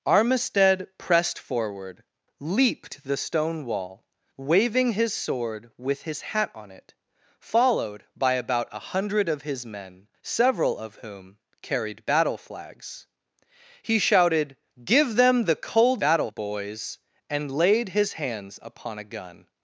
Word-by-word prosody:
Armistead 200 -5 +4
pressed 170 -1 +2
forward, 100 -7 -6 0.4
leaped 180 - 0
the 140 +1 -1
stone 160 -1 -2
wall, 95 -3 -6 0.3
waving 220 - +2
his 225 +1 0
sword 115 -2 -4
with 135 +3 -3
his 155 -2 -6
hat 215 0 +1
on 105 -3 -15
it, 95 - -22 0.4
followed 225 - +1
by 130 -1 +2
about 125 -1 -1
a - - -8
hundred 205 0 -1
of 150 -2 -3
his 140 -4 -5
men, 100 -3 -13 0.2
several 250 +2 +1
of 110 0 -10
whom 100 -3 -14 0.2
carried 110 -1 -4
battle 160 +3 +2
flags. - - -13 0.8
He 225 -1 +2
shouted, 160 -8 +3 0.3
"Give 245 - +4
them 250 -1 +6
the 165 - +3
cold 235 +5 +2
battle, 155 -6 +2
boys!" 105 0 -6 0.3
and 145 -1 -3
laid 190 - +3
his 205 +1 +1
hands 110 -9 -6
upon 115 -1 -10
a 105 - -9
gun. 90 -4 -12
145 Hz, 135 wpm, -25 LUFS, -, 0.8 s, them